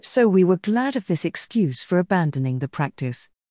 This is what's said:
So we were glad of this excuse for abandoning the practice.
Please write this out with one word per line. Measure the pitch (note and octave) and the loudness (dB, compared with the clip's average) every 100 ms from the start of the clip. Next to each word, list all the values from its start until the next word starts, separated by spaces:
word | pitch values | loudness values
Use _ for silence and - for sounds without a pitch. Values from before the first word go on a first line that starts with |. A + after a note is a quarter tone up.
So | - B3+ A3+ | 0 2 4
we | F#3+ | 6
were | F3+ F#3 | 4 2
glad | G#3 A3+ C4+ | 0 -2 -2
of | B3+ | -4
this | - E3 | -4 -2
excuse | E3 - - A#3 E3 B2+ | -2 -4 -4 0 0 -2
for | - F3+ | 0 0
abandoning | F3+ F#3 D#3 C3+ C3 B2+ | 2 0 0 0 -2 -4
the | C#3 | -6
practice. | - C#3 - B2+ B2 - _ _ | -4 -6 -4 -6 -6 -10 _ _